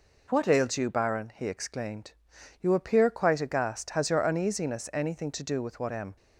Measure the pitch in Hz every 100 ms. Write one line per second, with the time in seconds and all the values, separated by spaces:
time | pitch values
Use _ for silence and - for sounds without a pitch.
0 | _ _ - 226 202 139 127 - 123 117
1 | 117 110 110 - 117 92 - 131 110 107
2 | - _ _ - - _ 180 185 - 220
3 | 226 226 180 156 139 139 117 110 - 160
4 | 147 160 156 165 190 202 151 117 - 147
5 | 151 165 156 - 143 139 117 - 120 113
6 | 98 98 _